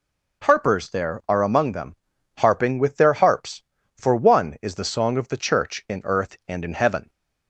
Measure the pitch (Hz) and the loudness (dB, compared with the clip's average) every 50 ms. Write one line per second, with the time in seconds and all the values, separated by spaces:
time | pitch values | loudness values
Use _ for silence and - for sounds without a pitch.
0 | _ _ _ _ _ _ _ _ - - 294 302 - 131 104 90 - - - 95 | _ _ _ _ _ _ _ _ 2 2 2 2 2 0 0 0 -2 -6 -6 -4
1 | 87 80 82 - _ - 101 101 101 101 113 143 156 131 95 90 69 69 - _ | -4 -4 -6 -8 _ -2 0 0 0 2 2 0 0 0 -6 -8 -10 -12 -16 _
2 | _ _ _ _ _ _ _ - - 113 101 - 123 123 131 127 135 139 - - | _ _ _ _ _ _ _ 2 2 2 4 2 0 -2 0 0 -2 -2 2 2
3 | 156 151 143 - 190 175 113 - - - - - _ _ _ _ _ _ _ _ | 2 2 4 4 4 2 2 0 -6 -14 -16 -16 _ _ _ _ _ _ _ _
4 | - 131 123 117 139 220 240 147 92 76 - - - 104 92 - 92 - - 120 | 0 0 0 4 4 4 4 4 2 -2 -10 -8 -10 -8 -8 -6 -8 -6 -4 -2
5 | 113 117 123 131 123 _ 127 123 - - 156 104 - - - - _ - 101 95 | -2 -2 -2 -4 -4 _ -8 -8 -2 -2 0 0 0 -4 -10 -14 _ -8 -10 -8
6 | - - 98 95 95 - - _ _ - 90 90 85 85 85 - 120 117 95 80 | -4 -2 -2 -2 -2 -4 -12 _ _ -10 -8 -8 -6 -8 -4 -2 -2 -2 -2 -4
7 | - _ _ _ _ _ _ _ _ | -10 _ _ _ _ _ _ _ _